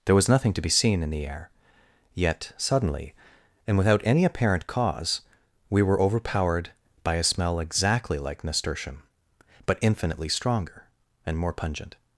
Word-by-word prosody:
There 95 Hz, -, +6 dB
was 100 Hz, +3 st, +5 dB
nothing 130 Hz, -4 st, +4 dB
to -, -, -4 dB
be 85 Hz, -, -3 dB
seen 90 Hz, +1 st, +4 dB
in 75 Hz, -, -5 dB
the 75 Hz, -2 st, -5 dB
air, 75 Hz, +3 st, -12 dB, 0.6 s
yet 85 Hz, -3 st, -2 dB
suddenly, 100 Hz, -, -1 dB, 0.5 s
and 105 Hz, -3 st, +2 dB
without 105 Hz, +1 st, +4 dB
any 155 Hz, +11 st, +5 dB
apparent 105 Hz, -, +1 dB
cause, -, -, -1 dB, 0.5 s
we 100 Hz, 0 st, +4 dB
were 100 Hz, -1 st, +2 dB
overpowered 95 Hz, -4 st, 0 dB, 0.3 s
by 85 Hz, -, 0 dB
a 85 Hz, -, -1 dB
smell 85 Hz, 0 st, +2 dB
exactly 95 Hz, +3 st, 0 dB
like 70 Hz, +2 st, -9 dB
nasturtium, 80 Hz, -1 st, -4 dB, 0.6 s
but -, -, +1 dB
infinitely 90 Hz, -8 st, 0 dB
stronger 110 Hz, 0 st, -2 dB, 0.4 s
and 80 Hz, 0 st, -4 dB
more 85 Hz, 0 st, -3 dB
pungent. 75 Hz, -3 st, -8 dB
90 Hz, 155 wpm, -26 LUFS, 80-105 Hz, 0.6 s, There